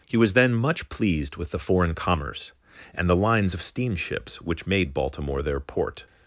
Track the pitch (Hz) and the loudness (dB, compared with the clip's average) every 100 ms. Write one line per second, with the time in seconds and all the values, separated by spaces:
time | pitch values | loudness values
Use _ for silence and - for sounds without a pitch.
0 | - 117 113 95 123 117 135 160 - - | 0 4 4 6 4 4 0 -2 -6 -2
1 | 110 80 69 - 82 90 - 92 87 80 | 0 0 -2 -8 -6 -6 2 2 2 0
2 | 90 85 67 - - _ _ - - - | -2 -2 -2 -10 -14 _ _ -20 -14 -2
3 | 87 87 104 113 95 82 - - 123 92 | 2 4 4 4 2 0 -2 -2 -2 -2
4 | - - - - 85 85 - 98 82 69 | -4 -6 -8 -10 -4 -4 0 0 0 0
5 | 67 - 71 69 71 69 - - - - | -2 -2 -4 -2 -2 -2 -2 -2 -2 -4
6 | - _ | -20 _